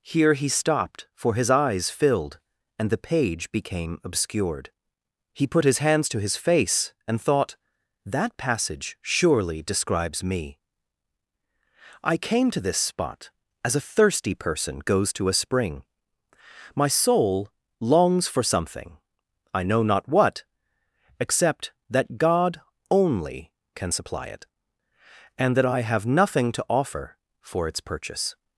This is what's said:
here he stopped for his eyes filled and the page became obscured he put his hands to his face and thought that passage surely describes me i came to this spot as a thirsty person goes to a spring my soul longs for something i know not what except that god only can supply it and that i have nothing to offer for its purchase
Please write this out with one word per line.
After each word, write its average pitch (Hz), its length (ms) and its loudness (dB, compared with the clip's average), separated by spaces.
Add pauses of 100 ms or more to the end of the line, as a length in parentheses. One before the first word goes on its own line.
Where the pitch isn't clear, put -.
here 156 320 2
he 139 160 -2
stopped - 640 -2
for 117 220 0
his 120 160 2
eyes 127 400 2
filled 98 480 0 (400)
and 110 100 -2
the - 180 -2
page 104 440 -2
became 85 520 -6
obscured 85 680 -4 (600)
he 139 160 -2
put 165 160 2
his 139 140 4
hands 156 320 2
to 113 100 -2
his 101 160 -2
face - 580 0 (140)
and 113 140 -2
thought 143 340 0 (480)
that 156 320 -4
passage 110 640 -4
surely 98 600 2
describes 82 640 -2
me 87 360 -4 (1400)
i 170 140 0
came 240 340 0
to 170 100 -4
this 92 180 -2
spot - 500 -6 (340)
as 127 120 -4
a 143 120 -4
thirsty 196 460 2
person 76 460 -4
goes 98 340 0
to 95 160 0
a 92 40 0
spring 92 520 -2 (920)
my 143 120 2
soul 113 600 2 (300)
longs 175 480 4
for - 140 0
something 85 560 -4 (560)
i 95 100 -2
know 107 200 2
not 104 240 2
what 151 380 2 (760)
except - 540 -2 (160)
that 127 280 -2
god 170 440 2 (280)
only 131 640 0 (220)
can 90 160 -4
supply - 380 -6
it - 180 -16 (920)
and 127 200 2
that 127 80 4
i 127 160 -2
have 110 240 -2
nothing 135 480 2
to - 160 -6
offer 117 480 -4 (240)
for 87 260 -4
its - 140 -6
purchase - 540 -8 (240)